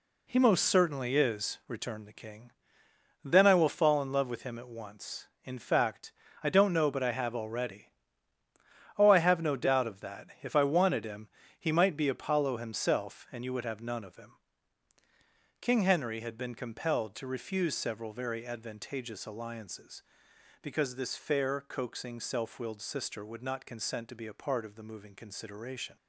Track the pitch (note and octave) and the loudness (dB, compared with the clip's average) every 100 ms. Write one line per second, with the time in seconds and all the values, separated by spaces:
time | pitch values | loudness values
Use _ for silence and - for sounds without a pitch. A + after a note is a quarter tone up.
0 | _ _ _ B3+ B3+ F#3 - F#3+ E3+ C#3+ | _ _ _ 4 6 6 4 4 4 0
1 | B2 C#3 C3 G#2+ - - - A#2 - G#2+ | 0 4 4 2 -6 -8 -10 -8 -6 -8
2 | G#2 - A2 G#2+ A#2+ _ _ _ _ _ | -12 -16 -16 -16 -20 _ _ _ _ _
3 | _ _ C#3 F3 G3 F#3 D#3 - D#3 D3 | _ _ 6 8 10 8 6 4 4 4
4 | C3+ C#3 C3 A#2+ B2+ A#2 B2 A2+ G#2 G#2 | 2 0 0 -2 -6 -8 -10 -10 -12 -12
5 | - - - _ - B2+ - D3+ A#2+ - | -14 -14 -16 _ -12 -12 0 2 2 -2
6 | - _ - - D3+ F#3 G3+ E3+ D3+ C3 | -20 _ -20 -6 2 4 4 4 2 2
7 | B2+ A#2 A#2+ A#2 A2 A#2 B2 G2+ _ _ | -2 0 -2 -4 -4 -4 -4 -6 _ _
8 | _ _ _ _ _ _ _ - - - | _ _ _ _ _ _ _ -20 -16 6
9 | G#3 F#3 E3+ F3 D#3+ C#3 C3+ C3+ A#2 G2 | 8 8 8 4 2 0 2 2 0 -4
10 | G2+ G2+ F#3 - C3 D3+ C#3+ D#3+ F#3+ C3 | -10 -12 -16 -12 -2 2 2 4 2 0
11 | A2 G#2 A2 _ - _ D#3+ D#3+ F#3+ D3+ | -4 -10 -14 _ -20 _ 0 2 2 2
12 | C#3+ B2+ - D3+ C#3+ A#2 A#2 A2 - C3 | -2 -2 0 2 2 -2 -6 -4 0 0
13 | G#2 - - B2 B2+ B2+ A#2 G#2+ A#2 A#2+ | -2 -14 -14 -8 -4 -4 -4 -6 -6 -8
14 | G2 - A2+ B2+ _ _ _ _ _ _ | -8 -16 -20 _ _ _ _ _ _ _
15 | _ _ _ _ _ _ - A#3+ F#3 F3 | _ _ _ _ _ _ 0 2 4 2
16 | B2 A2+ A#2 A2+ B2 A#2+ A#2+ A2+ E3 C3+ | 2 -4 -6 -6 -8 -6 -8 -4 0 0
17 | A2 - C3 C3 - F#3+ E3+ - B2+ A2 | -2 -6 -8 -8 -4 -2 -2 -2 -6 -6
18 | A2+ G#2+ B2 A2+ A#2+ A#2+ A2+ G#2+ - C#3 | -8 -6 -6 -6 -6 -10 -10 -12 -8 -8
19 | A#2+ G#2+ - G#2+ A#2 A#2 G2+ - - - | -6 -10 -10 -8 -8 -10 -10 -14 -14 -20
20 | _ _ _ _ _ _ D3+ C#3+ C3+ B2 | _ _ _ _ _ _ -6 -2 -2 -2
21 | B2 - - C#3+ C3+ C#3+ _ - B2 - | -6 -6 -2 0 0 -4 _ -6 -6 -8
22 | B2+ A#2+ - B2+ A2+ - A#2 G#2 - C#3 | -10 -10 -6 -4 -6 -6 -8 -8 -8 -8
23 | - - G#2 A2+ C3 C3 - A#2 - B2 | -8 -10 -12 -10 -8 -8 -10 -10 -6 -6
24 | A#2 A2+ A2 - - B2+ A2 G#2 A2 A2 | -8 -12 -12 -8 -4 -4 -4 -14 -14 -14
25 | G#2 - G#2+ - G#2+ G#2 A#2+ C3 - - | -14 -16 -14 -12 -12 -12 -10 -10 -12 -14